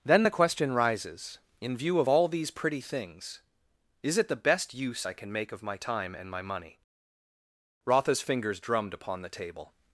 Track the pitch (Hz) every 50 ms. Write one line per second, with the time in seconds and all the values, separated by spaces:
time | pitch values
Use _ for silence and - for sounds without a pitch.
0 | _ 143 160 202 220 214 - - 170 165 - - 151 135 127 120 117 117 113 98
1 | - 87 80 - - - - - _ _ _ _ - 127 127 117 135 170 180 170
2 | 135 131 139 156 175 170 170 165 156 143 - - - 160 151 135 - - 147 131
3 | 104 87 80 90 - - - - _ _ _ _ _ _ _ _ _ _ _ _
4 | - 139 165 226 214 - 143 117 - 147 165 180 - - - 127 135 127 117 -
5 | - 92 95 - 117 101 104 110 107 - 117 101 107 104 101 95 - - 117 107
6 | 95 92 92 87 92 95 92 92 92 95 98 90 85 78 - _ _ _ _ _
7 | _ _ _ _ _ _ _ _ _ _ _ _ _ _ _ _ _ 123 123 135
8 | - - 135 - - - 135 123 107 107 98 90 - - 117 113 107 98 87 -
9 | - - 92 90 92 87 - - 92 85 82 80 76 - _ _ _ _